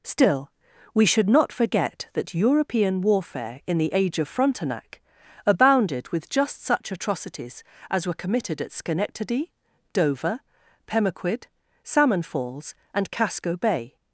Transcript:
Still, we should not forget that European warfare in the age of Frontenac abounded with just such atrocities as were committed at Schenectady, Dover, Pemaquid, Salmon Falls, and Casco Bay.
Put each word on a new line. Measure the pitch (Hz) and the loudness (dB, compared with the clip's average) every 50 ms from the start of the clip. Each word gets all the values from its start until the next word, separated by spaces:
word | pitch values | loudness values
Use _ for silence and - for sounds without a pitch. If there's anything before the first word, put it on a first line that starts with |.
| _ | _
Still, | - - - 285 196 147 135 143 - _ _ _ _ _ - - - _ | -12 2 4 4 4 4 0 -4 -12 _ _ _ _ _ -20 -20 -2 _
we | 214 220 | 4 4
should | - - 226 202 190 | 4 4 2 4 6
not | 226 294 - - | 4 4 4 2
forget | - - - - - 190 143 - - - - _ _ | 0 -2 0 2 2 0 0 0 -4 -10 -16 _ _
that | 160 - - - | -6 -4 -4 -2
European | 160 196 247 285 302 294 - - 226 208 190 190 185 | 0 2 2 2 2 0 0 0 0 2 2 0 0
warfare | 180 214 208 190 175 - - 139 117 110 123 139 _ | 2 2 2 2 0 -6 -10 -8 -8 -8 -10 -10 _
in | - 175 | -2 0
the | 165 156 - - | 0 0 0 0
age | 190 196 180 - - | 0 0 0 0 -2
of | 151 | -4
Frontenac | - - - 262 285 247 - 175 135 123 113 _ _ - _ _ _ _ _ _ - - - _ | -2 0 0 0 0 0 -2 -4 -4 -4 -6 _ _ -20 _ _ _ _ _ _ -20 -20 -2 _
abounded | - 196 175 254 269 277 262 220 175 143 127 - - | 0 4 6 6 6 6 4 2 0 -2 -6 -6 -4
with | - 165 - _ | -4 -4 -4 _
just | - 269 285 277 - - - | 0 0 0 0 -4 -12 -4
such | - 254 - _ - | -2 -2 -2 _ -10
atrocities | 196 180 - - 190 - - - - - 127 120 - - - _ - - - - | -10 -6 -4 -4 -4 -4 -6 -12 -10 -10 -12 -12 -14 -18 -20 _ -20 -20 -6 -4
as | - 185 170 | -4 -2 -2
were | 180 170 | -2 -6
committed | - - 180 214 247 - - 160 - | -4 -4 -2 -2 -2 -2 -4 -4 -4
at | - - | -6 -8
Schenectady, | - - - - 156 165 202 - _ - 220 - 240 254 330 _ _ _ _ _ _ _ _ _ _ | -8 -10 -6 -4 -2 -2 -2 -4 _ -8 -4 -2 -2 -2 -2 _ _ _ _ _ _ _ _ _ _
Dover, | 208 165 147 139 127 - 170 220 269 _ _ _ _ _ _ _ _ _ | 2 2 2 0 0 -2 -4 -4 -4 _ _ _ _ _ _ _ _ _
Pemaquid, | - - 226 208 190 180 - - 175 208 240 - _ _ _ _ _ _ _ _ | -4 -2 0 0 0 -2 -4 -4 -4 -4 -4 -8 _ _ _ _ _ _ _ _
Salmon | - - 294 294 262 208 175 | -2 2 2 4 4 2 0
Falls, | 165 - - 143 127 123 127 143 - - - _ _ _ - | -2 -2 -4 -6 -4 -4 -8 -12 -14 -16 -20 _ _ _ -4
and | 202 196 - | -4 -4 -4
Casco | - - - - - - - 175 170 | 0 -2 -2 -2 -2 -6 -4 -4 -4
Bay. | 170 - 226 180 131 117 120 _ _ _ _ | 0 0 0 0 0 -4 -8 _ _ _ _